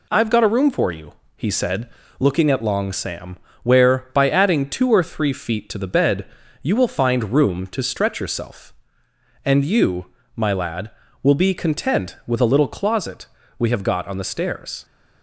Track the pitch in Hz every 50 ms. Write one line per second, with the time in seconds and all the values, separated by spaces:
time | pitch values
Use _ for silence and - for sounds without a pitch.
0 | _ _ - 190 226 214 233 233 233 202 214 247 285 294 - - 113 92 85 80
1 | 78 76 - _ _ _ _ _ - 107 - - - 87 92 101 123 - - -
2 | - _ _ - 123 139 135 - 156 147 135 123 113 107 101 101 98 98 95 -
3 | - 95 87 - 92 90 90 - _ _ _ _ - 120 127 131 127 127 131 123
4 | - - _ 139 139 139 - 180 196 196 175 143 139 143 - - 254 254 233 190
5 | 160 - - - 156 143 131 - - - 117 107 - _ - 98 98 90 - 170
6 | 175 127 101 90 - - - - - - _ _ - 143 202 240 262 - - -
7 | 135 127 127 127 110 95 113 147 143 101 87 90 92 - - - 123 - - -
8 | 196 226 - - 101 85 - - - - - - - - - - _ _ _ _
9 | _ _ _ _ _ _ _ _ _ 139 139 139 139 151 202 233 175 104 90 90
10 | 87 _ _ _ _ _ _ 113 110 104 98 92 90 85 82 90 104 107 - _
11 | _ _ _ _ - 135 143 143 185 196 185 - - 160 147 - - 262 254 151
12 | 92 87 - - _ - 120 113 123 113 123 147 147 - - - - 208 226 214
13 | - 98 90 - - _ _ _ _ _ _ _ 117 110 117 101 98 110 98 90
14 | 87 - 98 95 95 - - - 180 180 110 - - - - - - _ _ _
15 | _ _ _ _